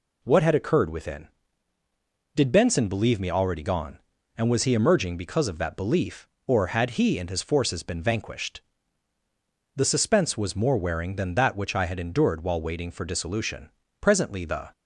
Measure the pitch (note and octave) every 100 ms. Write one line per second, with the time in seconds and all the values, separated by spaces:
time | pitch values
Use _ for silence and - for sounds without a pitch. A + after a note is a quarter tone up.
0 | _ _ - E3 D#3+ D3+ - D3+ E2+ D#2+
1 | E2 C#2+ D#2 _ _ _ _ _ _ _
2 | _ _ _ - C3+ F#3 A#3+ - G#2+ G2
3 | A#2 G#2+ F2+ F2 F#2+ E2 E2 F2 D2+ -
4 | _ _ _ - A#2 A#2+ C3+ A#2 B2+ F3+
5 | F#2 F2 F2 E3 B2+ D#2+ D#2+ - G2 E3+
6 | F#2 - - _ - A#2+ F2+ A2+ A#2+ -
7 | A#3 A#2+ F2 F#2 - D3 A#2 F2 - E2+
8 | E2+ A2+ - - - - _ _ _ _
9 | _ _ _ _ _ _ _ C3+ C3 D3
10 | - G#3+ D#3+ - G2+ G2 A#2+ B2 F2 E2
11 | F2 G2 F#2 F2+ B2+ G2+ G2 G2+ F2 F#2
12 | E2+ A2 D3 E2 F2 E2+ D#2+ E2+ F2 -
13 | E2+ F2+ E2+ G#2+ G#2+ C2 D2 _ _ _
14 | G3+ G3+ C#3+ G2 E2 D#2 B1+ _